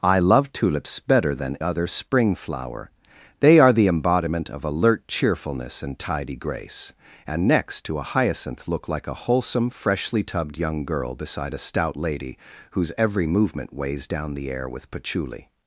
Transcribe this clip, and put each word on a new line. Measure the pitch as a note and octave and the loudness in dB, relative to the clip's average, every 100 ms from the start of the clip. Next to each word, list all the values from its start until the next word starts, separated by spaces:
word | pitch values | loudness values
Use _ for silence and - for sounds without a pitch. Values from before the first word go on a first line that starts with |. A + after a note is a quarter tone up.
I | F#2 F#2+ | 4 4
love | F2+ A#2 C#3 | 6 6 4
tulips | - G2+ D2 - - | 0 0 0 -4 -12
better | - C3+ D#2 | 2 2 4
than | C2+ C2+ C#2 | -2 -4 -4
other | E2 E2 F2 | -4 -2 -2
spring | - - C3 A2 | -4 0 2 2
flower; | F#2 - C#2 B1+ A1+ - _ _ - - _ | 0 -4 -6 -6 -10 -14 _ _ -20 -20 _
they | C#3+ D#3+ | 8 10
are | C3 | 8
the | A2+ G2 | 8 6
embodiment | E2 F2 F2+ D#2+ E2 D#2+ | 4 2 2 2 -2 -4
of | C#2+ | -6
alert | D2+ D2+ A2+ A2+ - | -4 2 2 2 -4
cheerfulness | - B2 E2 D#2 C2+ B1 - | 0 0 0 -4 -6 -8 -8
and | C#2 C#2 | -8 -8
tidy | - D2+ C2+ | -6 -4 -4
grace, | C2 D#2 A#1+ G1+ - - _ - - | -8 -6 -8 -10 -12 -12 _ -20 -18
and | - D#2 G2 | -6 0 2
next | D3 - - | 2 0 -10
to | - D2+ | -6 -6
a | |
hyacinth | C#2 C3+ A#2+ D#2 - B1 - | -2 0 0 -2 -6 -10 -6
look | E2 - | -6 -4
like | D#2 - | -6 -6
a | C2 | -8
wholesome, | - B2+ - A#2+ A#2+ | 0 0 0 -2 -2
freshly | - G#2+ G2 - A2+ | -2 -2 -2 0 -2
tubbed | G2 F2+ D#2 D2 | 0 -4 -4 -4
young | E2 D#2 | -2 -2
girl | C#2+ D2+ B1 | -2 -4 -4
beside | B1+ D#2 - C#2+ | -6 -8 -6 -6
a | C2+ - | -6 -4
stout | - E2 C#2+ | -2 -2 -2
lady | E2 C#2+ C2 - - - - | -4 -4 -8 -12 -20 -20 -6
whose | G2 D#2+ - | -2 -2 0
every | A2 G2+ | 0 0
movement | D#2+ F#2 G#2+ D2 A#1 | 2 2 2 -2 -10
weighs | C2+ C#2 C#2+ C#2+ | -6 -4 -4 -6
down | D#2+ D2+ | -6 -6
the | C#2+ C2+ | -6 -6
air | C2 B1+ | -6 -8
with | B1 - | -10 -12
patchouli. | C#2+ - F2+ C#2 G#1+ - _ | -10 -4 -4 -4 -8 -16 _